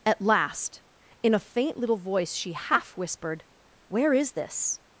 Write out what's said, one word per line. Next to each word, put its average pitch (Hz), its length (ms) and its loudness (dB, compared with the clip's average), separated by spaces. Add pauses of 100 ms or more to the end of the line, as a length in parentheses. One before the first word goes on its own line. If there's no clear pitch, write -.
At 220 160 4
last, 190 600 0 (400)
in 226 140 4
a 202 40 2
faint 269 380 -4
little 220 200 0
voice, 185 360 -2
she - 200 -6
half - 440 -2
whispered, 160 460 -6 (440)
"Where 269 260 2
is 269 180 2
this?" - 480 -6 (200)